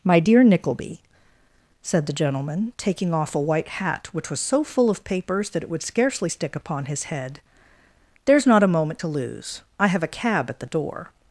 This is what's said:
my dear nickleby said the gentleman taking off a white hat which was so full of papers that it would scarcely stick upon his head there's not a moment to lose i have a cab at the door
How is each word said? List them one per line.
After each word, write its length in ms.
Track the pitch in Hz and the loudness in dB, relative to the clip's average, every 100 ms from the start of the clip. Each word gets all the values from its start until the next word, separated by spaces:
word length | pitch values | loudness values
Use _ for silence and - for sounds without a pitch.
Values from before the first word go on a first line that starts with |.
my 160 | 185 175 | 6 4
dear 240 | 170 233 | 8 8
nickleby 580 | 254 175 151 123 - - _ _ _ _ _ _ _ _ | 8 6 2 -4 -8 -14 _ _ _ _ _ _ _ _
said 240 | - 175 | -2 -2
the 80 | 147 | -2
gentleman 600 | 147 147 135 143 160 226 - | -2 0 0 -4 -4 -4 -4
taking 360 | - 175 180 | -4 -2 -2
off 220 | 165 151 | 0 -2
a 40 | 151 | -2
white 280 | 147 156 - | 0 -2 -2
hat 420 | - 190 - - | -6 -4 -4 -8
which 180 | 165 - | -10 -8
was 100 | 135 | -8
so 240 | - 277 | 0 0
full 260 | 302 - 240 | 0 2 2
of 140 | 190 | 0
papers 480 | - 185 - 190 208 | -4 -6 -2 -4 -4
that 120 | 165 | -6
it 60 | - | -6
would 140 | 165 | -8
scarcely 460 | - - 262 - 170 | -4 0 0 0 -6
stick 280 | - 156 | -4 -6
upon 300 | 147 - 143 | -8 -8 -8
his 200 | 135 147 | -6 -8
head 360 | - 147 131 143 _ _ _ _ _ _ _ _ | -6 -8 -8 -14 _ _ _ _ _ _ _ _
there's 220 | - 285 262 | 4 4 6
not 160 | 214 | 6
a 40 | 196 | 6
moment 320 | 170 156 156 | 2 -2 -4
to 100 | 170 | -6
lose 540 | 147 120 117 - - _ - | -6 -6 -10 -14 -16 _ -2
i 80 | 196 | 0
have 160 | 180 | 0
a 60 | 156 | -4
cab 420 | - 240 196 123 | -4 -2 -2 -4
at 100 | - | -8
the 60 | 120 | -6
door 460 | 160 147 - 170 _ _ | -6 -6 -10 -16 _ _